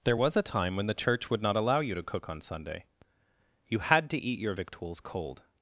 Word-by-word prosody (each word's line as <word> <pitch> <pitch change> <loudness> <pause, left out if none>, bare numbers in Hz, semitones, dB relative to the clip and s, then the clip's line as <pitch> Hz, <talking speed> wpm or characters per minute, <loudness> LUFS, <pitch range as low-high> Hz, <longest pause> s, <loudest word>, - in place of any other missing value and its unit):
There 120 -1 +4
was 135 +6 +3
a 210 - +5
time 90 - -1
when 100 - 0
the 110 - +1
church 120 +1 +1
would 115 -3 +1
not 105 0 +2
allow 125 +7 +4
you 130 -10 -2
to 90 - -5
cook - - -7
on 80 -1 -8
Sunday. 80 0 -9 0.8
You 115 -1 0
had 160 -1 +5
to 155 - 0
eat 125 -2 -2
your 105 -2 -2
victuals 85 -3 -8
cold. - - -8
110 Hz, 235 wpm, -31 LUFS, 90-125 Hz, 0.8 s, a